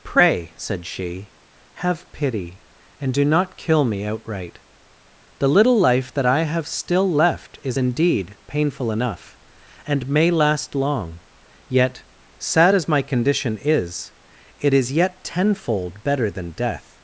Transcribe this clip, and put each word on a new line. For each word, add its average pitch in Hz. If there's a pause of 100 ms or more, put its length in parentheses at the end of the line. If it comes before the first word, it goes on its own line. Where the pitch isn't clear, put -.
"Pray," 104
said 90
she, 92 (440)
"have 180
pity, 98 (360)
and 131
do 139
not 160
kill 156
me 101
outright. 104 (800)
The 139
little 220
life 131
that 131
I 135
have 160
still 185
left 160
is, 131
indeed, 127 (100)
painful 143
enough, 110 (480)
and 139
may 156
last 151
long; 123 (480)
yet, 127 (360)
sad 175
as 185
my 147
condition 120
is, 120 (480)
it 143
is 131
yet 175
tenfold 117
better 135
than 87
death." 101 (120)